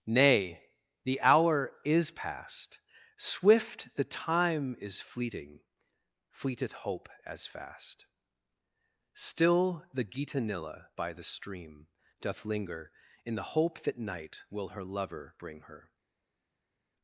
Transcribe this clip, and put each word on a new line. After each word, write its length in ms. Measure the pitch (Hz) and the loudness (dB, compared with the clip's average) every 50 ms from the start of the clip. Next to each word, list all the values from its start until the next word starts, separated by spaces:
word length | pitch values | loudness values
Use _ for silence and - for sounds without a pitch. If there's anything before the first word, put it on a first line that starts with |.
| _ | _
Nay, 600 | 113 113 123 139 139 131 107 95 87 85 - - _ _ _ _ _ _ _ _ | 4 6 8 8 8 8 6 4 -2 -8 -12 -18 _ _ _ _ _ _ _ _
the 180 | 131 135 131 | -2 -2 4
hour 560 | - 127 143 160 165 170 156 143 135 120 - - _ | 8 8 8 8 8 4 2 2 0 -4 -8 -6 _
is 240 | 147 151 170 165 - | 2 2 2 2 0
past; 720 | - - - 85 71 65 - - - - - - - - _ _ _ - - _ _ | -6 -6 -6 -6 -6 -8 -10 -10 -10 -12 -12 -14 -18 -20 _ _ _ -20 -20 _ _
Swift 800 | - - - - - - 196 220 233 226 - - - - - _ | -6 -2 -2 -2 4 8 8 8 8 6 -4 -12 -16 -16 -8 _
the 60 | - 135 | -4 -4
time 720 | - - - - 165 160 170 175 175 165 151 143 127 123 - | -4 -4 -6 -2 0 2 4 4 2 2 0 -2 -4 -4 -6
is 200 | 101 101 95 - | -8 -8 -8 -8
fleeting! 640 | - - - 123 123 117 107 85 73 73 73 73 _ _ _ _ _ _ _ _ _ _ _ _ _ _ | -10 -10 -6 -4 -4 -4 -4 -8 -10 -10 -18 -20 _ _ _ _ _ _ _ _ _ _ _ _ _ _
Fleeteth 420 | _ - - 135 127 - 131 113 | _ -4 -4 -4 -2 -2 -4 -6
hope 380 | - - - 107 92 87 - - - - _ | -6 -6 -6 -6 -6 -6 -8 -16 -20 -18 _
as 200 | 82 80 85 - | -12 -8 -8 -8
fast. 600 | - - - 71 69 - - - - - - - _ _ _ _ _ _ _ _ _ _ _ _ _ _ _ _ _ _ _ _ _ | -8 -8 -12 -12 -12 -12 -12 -12 -14 -14 -16 -20 _ _ _ _ _ _ _ _ _ _ _ _ _ _ _ _ _ _ _ _ _
Still 720 | _ - - - - - 165 175 175 175 185 185 180 151 - _ | _ -6 -6 -6 2 4 4 6 6 6 4 2 -2 -4 -10 _
the 140 | - 131 117 | -4 -4 -4
Gitanilla 800 | 92 - 135 143 - - 139 117 107 101 87 78 78 - 92 92 - _ | -4 -4 -6 -6 -2 -2 -2 -2 -2 -2 -4 -6 -8 -10 -12 -16 -14 _
By 160 | - 85 87 | -6 -6 -4
the 120 | 85 82 85 | -6 -8 -8
stream 640 | - - - - 101 98 90 85 78 76 73 76 _ _ _ _ _ _ _ | -8 -8 -8 -8 -10 -10 -10 -10 -14 -16 -20 -20 _ _ _ _ _ _ _
doth 240 | - 107 95 - - | -6 -6 -6 -4 -4
linger, 460 | 107 107 104 101 87 85 80 78 - _ _ _ _ _ _ _ | -4 -2 -2 -2 -4 -8 -10 -10 -14 _ _ _ _ _ _ _
In 80 | 120 113 | -4 -4
the 180 | 101 92 - | -4 -4 0
hope 280 | - 160 160 170 - - | 2 2 2 2 -2 -2
that 180 | - 147 - 123 | -4 -4 -2 -2
night 460 | 113 101 92 85 78 78 - - - _ | -6 -6 -6 -6 -10 -12 -14 -16 -14 _
Will 180 | 101 104 98 90 | -6 -6 -6 -6
her 180 | - 101 92 | -6 -10 -8
lover 500 | 92 98 98 98 87 87 78 71 67 _ | -6 -4 -4 -4 -4 -6 -12 -12 -14 _
bring 260 | - 87 82 78 78 | -14 -12 -12 -12 -12
her. 280 | 76 - 78 76 78 _ _ _ _ _ _ _ _ _ _ _ _ _ _ _ _ _ _ _ _ _ _ _ | -16 -18 -18 -20 -20 _ _ _ _ _ _ _ _ _ _ _ _ _ _ _ _ _ _ _ _ _ _ _